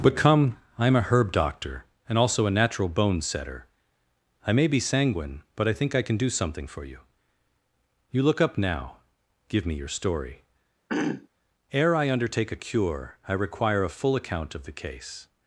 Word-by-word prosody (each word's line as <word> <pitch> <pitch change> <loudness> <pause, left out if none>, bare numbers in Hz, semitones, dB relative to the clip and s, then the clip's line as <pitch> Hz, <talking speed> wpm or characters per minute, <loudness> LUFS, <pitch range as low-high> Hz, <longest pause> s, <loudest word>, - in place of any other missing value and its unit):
But 130 0 +6
come, 145 -5 +5 0.2
I 120 - +4
am 130 - +6
a 120 -5 +4
herb 120 -4 +3
doctor, - - -2 0.2
and 115 - 0
also 115 -2 +4
a - - +1
natural 105 -2 +2
bone 95 -1 +1
setter. 65 -3 -6 0.8
I - - +1
may 135 +8 +5
be 145 -5 +2
sanguine, 85 - -1
but 110 - 0
I 110 - +3
think 140 +6 -2
I 130 -2 +2
can 110 +1 -1
do 130 +4 +1
something 80 -9 -3
for - - -12
you. 65 -1 -16 1.1
You 130 +1 0
look 155 +3 +3
up 165 -2 +2
now. 85 -10 -3 0.5
Give 105 -4 -1
me 85 -2 -3
your 70 0 -9
story. 80 -9 -4 1.3
Ere 160 +5 +4
I 150 -3 +2
undertake 120 -3 -1
a - - -5
cure, - - -4
I 95 - -2
require 100 +1 0
a 90 - -2
full 135 -1 -1
account 80 - -5
of - - -12
the - - -14
case." - - -12
110 Hz, 180 wpm, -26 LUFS, 90-130 Hz, 1.3 s, But